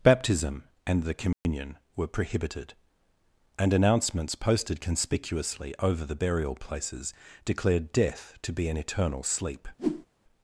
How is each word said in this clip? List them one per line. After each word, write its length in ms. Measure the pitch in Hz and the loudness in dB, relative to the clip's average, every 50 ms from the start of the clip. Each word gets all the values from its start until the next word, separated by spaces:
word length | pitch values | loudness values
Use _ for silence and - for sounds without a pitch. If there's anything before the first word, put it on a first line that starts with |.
| - | 8
Baptism 600 | 127 131 127 - - 101 76 78 71 69 65 - _ _ _ _ | 8 6 6 4 0 0 0 0 -4 -6 -8 -12 _ _ _ _
and 160 | - 92 90 80 | 0 0 2 2
the 100 | 82 78 | 0 -4
communion 640 | - - 92 82 _ _ 85 76 69 69 69 71 _ _ _ _ | -2 0 -2 -2 _ _ -4 -2 -2 -6 -10 -12 _ _ _ _
were 120 | - 82 | -4 -4
prohibited. 680 | 76 - - 90 - - 87 82 76 - 71 69 - - _ _ _ _ _ _ _ _ _ _ _ _ _ _ _ _ - | -2 -2 -2 -2 -2 -2 -4 -4 -4 -6 -8 -12 -12 -18 _ _ _ _ _ _ _ _ _ _ _ _ _ _ _ _ 0
And 120 | 98 98 | 2 4
announcements 640 | 98 95 98 101 113 113 - - - 85 78 73 - | 6 6 6 6 6 4 2 -2 -2 -4 -4 -4 -6
posted 480 | _ - 113 113 107 - - 90 78 | _ 2 2 2 2 0 -4 -6 -4
conspicuously 960 | - 85 85 - - - - 80 - - - 78 71 - - - 76 69 - | -2 -2 0 0 0 -2 -2 -4 -2 -4 -4 -4 -4 -4 -8 -8 -10 -10 -6
over 280 | - 95 95 90 80 78 | 0 0 0 0 0 -2
the 100 | 69 76 | -6 -4
burial 400 | 73 92 90 87 82 78 69 65 | -2 0 0 0 0 0 -2 -4
places 580 | - - - 78 73 - - - 62 67 - - - - - - - _ | -6 -8 -8 -8 -6 -6 -8 -8 -8 -10 -10 -12 -12 -20 -20 -20 -8 _
declared 480 | - 95 - - 98 87 85 80 80 | -4 -4 2 4 4 4 4 2 2
death 480 | - 127 110 76 - - - - - - - | 2 2 2 2 0 -6 -16 -18 -18 -10 -8
to 100 | - 85 | -6 -4
be 160 | 90 87 80 | -2 -2 -2
an 80 | 78 | -2
eternal 480 | 78 73 - - - 92 80 69 65 65 | -4 -4 -4 -2 0 0 0 -2 -4 -4
sleep. 420 | - - - 95 80 71 - - - - _ - - - - - _ _ _ _ _ _ _ | -4 -4 -4 -4 -6 -8 -8 -12 -16 -12 _ -4 -4 -4 -4 -12 _ _ _ _ _ _ _